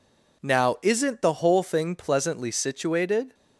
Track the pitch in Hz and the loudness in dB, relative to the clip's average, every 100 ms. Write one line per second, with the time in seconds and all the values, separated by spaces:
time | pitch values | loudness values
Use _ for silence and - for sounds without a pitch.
0 | _ _ _ _ 139 131 123 - 185 226 | _ _ _ _ 0 2 2 2 0 2
1 | 277 226 170 147 170 185 175 165 165 175 | -2 0 -2 2 2 2 2 -2 -2 -6
2 | - 139 160 127 123 - 135 131 165 165 | -2 -2 -2 -6 -6 -4 -6 -4 -4 -2
3 | 180 214 262 _ _ | 0 -2 -4 _ _